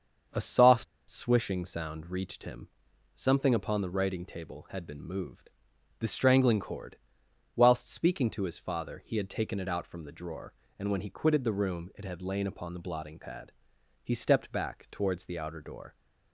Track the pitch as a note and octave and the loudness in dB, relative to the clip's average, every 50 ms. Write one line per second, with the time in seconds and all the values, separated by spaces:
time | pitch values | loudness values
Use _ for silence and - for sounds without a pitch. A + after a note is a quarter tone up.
0 | _ _ _ _ _ _ - A#2 - - - - B2 B2+ A#2+ A2+ - _ _ _ | _ _ _ _ _ _ -4 -4 -2 2 6 8 10 10 8 8 2 _ _ _
1 | _ - - - - - A#2+ A#2+ - - F#2+ F2+ F2 - - F2 D#2+ D#2 D#2 D#2+ | _ -12 -12 -8 2 4 4 4 4 0 -2 -4 -4 -4 -6 -6 -6 -4 -6 -8
2 | D#2 F2 F2+ F#2 F#2+ - - - - - - A2+ - - _ _ _ _ _ _ | -8 -4 -4 -4 -4 -4 -8 -10 -10 -10 -10 -10 -12 -16 _ _ _ _ _ _
3 | _ _ _ - - C3 C3+ C#3 - C#3 B2 G#2+ - - G#2+ G2+ G2 F2 F2+ F#2+ | _ _ _ -2 2 2 2 4 4 4 2 2 2 0 0 0 0 0 0 2
4 | F#2+ G2 F#2 E2+ F2+ - - F2 E2 D#2 D#2 D2 - - - F#2+ F2 D#2 D2+ C#2+ | 2 2 0 -2 -6 -8 -8 -10 -8 -8 -10 -12 -12 -8 -8 -8 -8 -8 -10 -10
5 | D2 D#2 F2+ F#2+ F2 C#2+ - - _ - _ _ _ _ _ _ _ _ _ _ | -8 -6 -4 -4 -4 -6 -8 -16 _ -20 _ _ _ _ _ _ _ _ _ _
6 | A2+ G#2+ - - - C3 B2+ C3+ B2+ B2 A2+ G2+ - - F2 C2 A1 B1 - _ | -4 -4 -2 4 4 6 6 8 6 6 4 2 0 -4 -8 -10 -10 -14 -16 _
7 | _ _ _ _ _ _ _ _ _ _ _ A#2 A#2+ B2 B2 - - - - - | _ _ _ _ _ _ _ _ _ _ _ 6 8 8 8 4 0 -10 -6 2
8 | - F3 F3+ - C3 A2 - - G2 F2 - - _ - F2 E2 E2 D#2 C#2+ - | 2 2 2 2 -2 -2 0 -2 -4 -4 -4 -6 _ -4 -4 -4 -4 -6 -10 -12
9 | - - A#2 G#2+ G2 F#2+ - - A2 - G2+ G2 F#2 F#2 F2+ F2 - - - F2 | -10 -4 -4 -4 -4 -2 -2 -2 -2 -2 -2 -4 -2 -2 -2 -4 -4 -6 -10 -10
10 | D#2 D2 D#2+ E2 F2 E2+ D#2+ - - - _ _ _ _ _ - G2+ G2+ G2+ F#2+ | -10 -10 -10 -10 -8 -8 -8 -8 -10 -12 _ _ _ _ _ -6 -2 0 0 0
11 | F#2 - _ - - D#3+ D3+ C#3+ B2 A#2+ G2+ G2 G2+ F#2+ F2+ E2+ F2 F2 - - | -2 -6 _ 0 2 4 4 4 2 0 2 2 2 0 0 -2 -6 -8 -10 -10
12 | G2 G2 F2+ E2+ F2+ F#2 F#2+ G2+ G2+ G2 - - - E2+ F2 F2 E2+ F#2 E2 D#2+ | -8 -8 -6 -4 -4 -2 -2 -2 -2 -4 -4 -6 -8 -8 -8 -8 -6 -6 -6 -6
13 | D#2 D2+ D#2 D#2 - C#2+ A#1+ A#1+ A#1+ A#1+ _ _ _ _ _ _ _ _ _ _ | -6 -10 -14 -12 -12 -12 -12 -12 -14 -18 _ _ _ _ _ _ _ _ _ _
14 | _ - A#2+ - - - C#3 C3+ - - - G2+ E2+ C#2 - _ - _ - - | _ -4 -2 -2 4 2 2 2 2 -4 -4 -4 -4 -4 -6 _ -20 _ -6 -2
15 | G2+ F#2+ F#2 F2+ - - F2 E2 D#2 D#2 D#2+ D#2+ D2+ D#2 C2+ G#1+ G1+ - _ _ | 0 0 0 -2 -4 -8 -6 -4 -4 -6 -8 -8 -10 -10 -12 -12 -14 -16 _ _
16 | _ _ _ _ _ _ | _ _ _ _ _ _